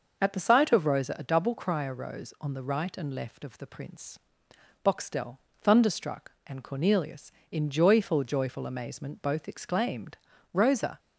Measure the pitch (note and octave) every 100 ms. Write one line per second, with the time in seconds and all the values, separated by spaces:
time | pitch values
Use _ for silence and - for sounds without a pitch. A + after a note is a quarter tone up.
0 | _ _ G3 F#3 - B3 D4+ A3 D3+ C#3
1 | B2+ - C#3+ E3 G3 A#3 - D#3 C#3 B2
2 | B2+ - - - C#3+ C3+ C3 C#3 F3+ -
3 | D3 C3 B2+ _ C#3+ - - - C3+ -
4 | - - _ _ _ - _ _ - -
5 | - C#3 B2 B2+ _ _ - A3+ A3 -
6 | C#3+ G#2+ - _ - C3+ - C3+ F3 G#3
7 | D3 - - _ _ D3+ D3+ C#3 E3+ A3+
8 | - D3+ B2+ C#3 C3 - B2+ B2+ B2 -
9 | C#3 - C#3+ D3+ - - - F#3 B3 A#2+
10 | - - _ _ _ F3 A#3+ C4+ C#3+ -
11 | _